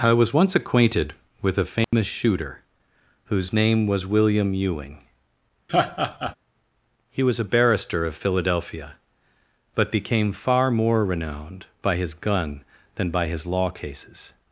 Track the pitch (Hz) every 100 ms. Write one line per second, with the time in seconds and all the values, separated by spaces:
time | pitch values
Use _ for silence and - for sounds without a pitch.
0 | 117 117 117 143 190 - - 123 117 -
1 | 73 - _ _ 98 92 87 - 113 117
2 | 101 - 120 92 73 - _ _ _ _
3 | _ _ _ 101 90 107 110 110 104 98
4 | 92 107 107 104 98 95 95 78 71 71
5 | _ _ _ _ _ _ _ 185 - -
6 | 156 - 127 - _ _ _ _ _ _
7 | _ - 131 117 98 117 120 107 - 85
8 | 82 78 101 92 87 87 - 82 73 -
9 | _ _ _ _ _ _ _ - 104 107
10 | - 113 104 98 - 127 131 113 113 113
11 | 98 87 80 73 78 92 - _ 101 87
12 | 87 - 107 98 80 71 _ _ _ -
13 | 90 87 82 82 82 90 92 - 76 73
14 | - - - _ _